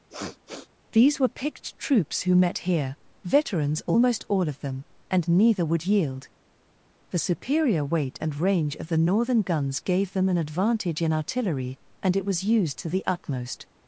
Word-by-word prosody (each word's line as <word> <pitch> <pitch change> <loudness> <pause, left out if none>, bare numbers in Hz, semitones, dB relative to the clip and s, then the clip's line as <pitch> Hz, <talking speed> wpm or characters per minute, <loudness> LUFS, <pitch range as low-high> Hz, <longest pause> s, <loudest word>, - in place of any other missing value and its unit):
These 270 +5 +5
were 255 - +4
picked 295 +3 -7
troops 225 - +1
who 180 0 +2
met 180 -1 +4
here, 150 -7 -1 0.3
veterans 175 - +1
almost 240 -1 +2
all 185 -5 +1
of 145 -1 -8
them, 135 -1 -6 0.3
and 180 -3 +1
neither 195 +2 +4
would 165 0 -1
yield. 160 -10 0 0.8
The 175 - 0
superior 225 - +1
weight 145 -3 -2
and 155 -2 -4
range 170 -5 +1
of - - -8
the 165 -1 -1
Northern 220 +8 +2
guns 145 -7 -1
gave 190 +1 0
them 190 0 +1
an 180 -2 +1
advantage 170 +1 -1
in 160 -1 +1
artillery, 155 - -2 0.2
and 190 0 +1
it 195 - -1
was 190 -2 -1
used 200 -8 +1
to 165 - -5
the 190 +4 -1
utmost. 130 -9 -4
180 Hz, 165 wpm, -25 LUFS, 155-205 Hz, 0.8 s, These